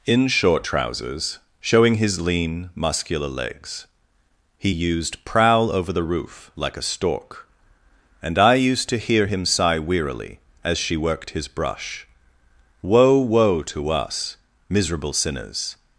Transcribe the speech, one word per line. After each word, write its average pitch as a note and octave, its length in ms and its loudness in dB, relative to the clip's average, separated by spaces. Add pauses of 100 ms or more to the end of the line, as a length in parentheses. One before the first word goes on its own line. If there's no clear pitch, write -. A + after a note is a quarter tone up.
In B2 220 2
short F2+ 380 2
trousers, B1 760 -6 (200)
showing A#2 360 4
his G#2 240 0
lean, F2 560 -2
muscular D#2 520 -4
legs, C2 580 -10 (720)
he G2+ 140 -2
used E2+ 560 -2
prowl A2+ 480 4
over F#2 200 -2
the F2 100 0
roof E2 520 -6
like C#2 220 -6
a - 60 -10
stork, - 680 -4 (760)
and E2 160 -2
I A2 160 8
used B2+ 360 0
to A#2+ 80 0
hear A2 280 2
him F#2 200 -4
sigh E2+ 340 0
wearily D2 640 -4 (240)
as E2+ 140 0
she - 180 -2
worked D#2+ 340 -4
his D#2 160 -6
brush: - 600 -8 (720)
"Woe, B2+ 380 6
woe A2 440 4
to D2+ 260 -6
us, - 480 -4 (320)
miserable E2 440 -2
sinners!" B1+ 640 -6 (220)